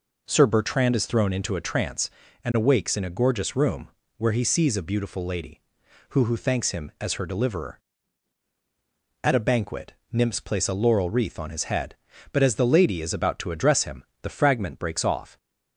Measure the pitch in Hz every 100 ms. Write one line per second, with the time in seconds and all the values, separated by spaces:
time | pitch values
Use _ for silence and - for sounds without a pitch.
0 | _ _ - - 131 110 107 139 123 120
1 | - 117 101 95 95 92 - 139 82 -
2 | - _ - _ 127 113 117 123 - 104
3 | 92 95 127 113 95 127 143 71 - _
4 | _ _ 113 110 120 - 156 104 80 101
5 | 95 95 90 90 - - _ _ _ -
6 | _ 139 117 117 - 127 - 87 76 _
7 | 104 - 87 95 123 95 65 - _ _
8 | _ _ _ _ _ _ _ _ _ _
9 | _ _ 143 131 113 120 101 67 - _
10 | _ 117 120 - - 101 - 98 117 110
11 | 87 117 95 - 78 80 - 98 65 -
12 | _ - - 143 135 113 123 156 170 87
13 | 80 92 90 - 92 82 139 143 - 67
14 | _ _ - - 147 123 92 69 85 80
15 | 104 73 - - _ _ _